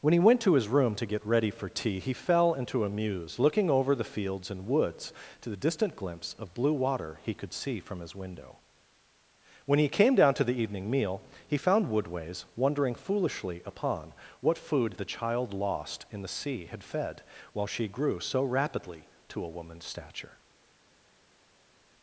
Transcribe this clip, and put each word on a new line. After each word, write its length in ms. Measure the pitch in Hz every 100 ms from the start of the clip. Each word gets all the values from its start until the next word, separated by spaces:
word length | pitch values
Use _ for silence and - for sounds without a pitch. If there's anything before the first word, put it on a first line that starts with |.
When 120 | 147
he 60 | 170
went 220 | 190 247
to 140 | 202
his 120 | 147 104
room 280 | 135 123
to 100 | 101
get 180 | 110 104
ready 280 | 104 117 110
for 180 | - 95
tea 300 | - 113 95
he 140 | 135
fell 420 | 123 - 170 170
into 280 | 160 123 127
a 60 | 104
muse, 480 | 104 107 95 82 -
looking 320 | 139 214 185
over 240 | 135 131
the 100 | 131
fields 460 | 110 - 98 95 92
and 160 | 95
woods 480 | 95 147 95 82 - - - -
to 80 | 120
the 160 | 101
distant 300 | 143 - 208
glimpse 380 | - 92 85 - -
of 160 | 98
blue 180 | - 139
water 460 | 147 131 131 80 78
he 140 | -
could 180 | 104 90
see 260 | - 143 113
from 200 | - 92
his 160 | 85
window. 420 | 98 92 85 67 - _ _ _ _ _ _ _ _ _ -
When 120 | - 147
he 100 | 151
came 280 | - 233
down 180 | 240 147
to 100 | 131
the 160 | 117 127
evening 300 | 110 101 98
meal, 320 | 131 101 98 - - -
he 80 |
found 300 | 143 - 208
woodways 600 | 156 107 90 85 80 90 -
wondering 400 | - 135 147 135
foolishly 680 | 117 - 202 185 - 95 87
upon 520 | - - 143 92 78 - - -
what 180 | 139 170
food 360 | - 143 117
the 120 | 95
child 480 | 98 - 117 120 120
lost 540 | 98 101 80 78 - -
in 140 | 104
the 120 | 98
sea 300 | - 147 120
had 180 | 82 98
fed 380 | - 156 104 78 - - -
while 140 | 104 104
she 200 | - 110
grew 320 | 101 147 90
so 220 | - 131
rapidly 680 | 135 131 147 - 92 82 - _ _
to 160 | 107
a 40 | 85
woman's 360 | 85 82 82
stature. 540 | - - 78 - - - _ _ _ _ _ _ _ _ _ _ _ _ _ _ _ _